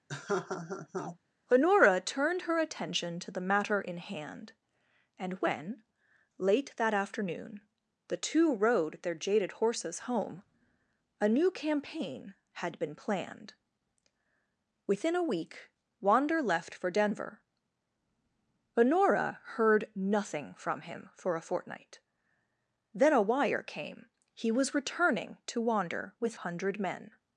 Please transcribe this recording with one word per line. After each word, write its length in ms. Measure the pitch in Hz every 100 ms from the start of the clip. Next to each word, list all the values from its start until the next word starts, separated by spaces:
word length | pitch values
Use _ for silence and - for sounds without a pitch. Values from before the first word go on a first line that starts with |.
| _ - - 381 - 370 165 190 - 185 165 170 _ _ _
Honora 520 | 254 320 403 233 185
turned 400 | - - 294 359
her 160 | 339 330
attention 600 | 311 - 170 175 175 170
to 120 | -
the 100 | 190
matter 380 | 185 202 202 202
in 180 | 185 175
hand, 540 | 165 170 147 95 214 _ _ _ _ _ _ -
and 160 | 185
when, 480 | 185 - 120 156 254 _ _ _ _ _ -
late 360 | 185 226 277
that 180 | - 220
afternoon, 680 | 202 196 - 196 156 - 202 _ _ _ _ _
the 80 | 175
two 360 | - 311 330
rode 480 | 220 214 233 156 165
their 140 | 180
jaded 380 | 165 - 208 175
horses 460 | - 226 240 165 175
home, 440 | - 240 - 160 _ _ _ _ _ _ _ _
a 80 | 214
new 200 | 233 359
campaign 840 | 370 302 294 285 320 185 123 - - _
had 240 | - 175 -
been 180 | 156
planned. 580 | 160 - 196 - - 208 _ _ _ _ _ _ _ _ _ _ _ _ _
Within 300 | - 196 320
a 80 | 349
week 460 | 339 185 160 - - _ _ _
Wander 400 | 190 226 294 330
left 340 | 233 165 -
for 160 | - 180
Denver. 500 | 185 208 - - - _ _ _ _ _ _ _ _ _ _ _ _ _ -
Honora 640 | 240 349 392 185 156 -
heard 440 | - - 220 214 -
nothing 580 | 190 190 208 202 151 123 -
from 240 | - -
him 280 | 170 - -
for 200 | - 185
a 60 | 165
fortnight. 580 | - 180 - - - - _ _ _ _ _ _ _ _ _
Then 200 | 190 285
a 80 | 277
wire 420 | 196 254 220 123
came. 440 | - - 147 - - _ _
He 180 | - 226
was 240 | 226 269
returning 640 | 285 269 - 349 202 - - -
to 140 | 240
Wander 520 | 226 214 170 - 196 _
with 160 | 233 -
hundred 400 | 180 170 190 202
men. 340 | 185 - - _ _